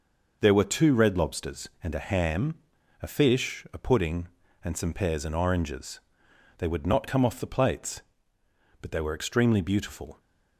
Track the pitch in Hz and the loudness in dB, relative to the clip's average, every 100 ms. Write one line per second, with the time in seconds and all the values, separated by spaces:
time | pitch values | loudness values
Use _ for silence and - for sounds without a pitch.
0 | _ _ _ _ 107 101 98 - 160 120 | _ _ _ _ 4 6 2 2 4 6
1 | 110 90 76 - 69 69 - _ 85 76 | 4 4 0 -2 -10 -12 -16 _ -6 -6
2 | - 95 82 80 147 160 _ _ _ _ | -2 0 0 0 -4 -6 _ _ _ _
3 | - - 143 127 - - - - - 123 | -10 2 4 4 -2 -10 -14 -14 0 2
4 | 82 85 87 _ _ _ 87 82 87 - | 2 -4 -8 _ _ _ -8 -4 -6 -2
5 | 92 78 78 80 90 90 76 65 - - | -2 -2 -4 -2 0 0 -2 -6 -14 -18
6 | _ _ _ _ _ - 82 82 78 131 | _ _ _ _ _ -6 -4 -2 0 0
7 | - 131 123 - - - 131 - - - | 0 0 0 -2 -6 0 0 -2 -10 -14
8 | _ _ _ _ _ _ _ _ 80 82 | _ _ _ _ _ _ _ _ -8 -4
9 | 78 76 - 120 120 107 87 101 - - | -4 -6 -2 2 4 4 4 0 0 -14
10 | 69 - _ _ _ | -16 -16 _ _ _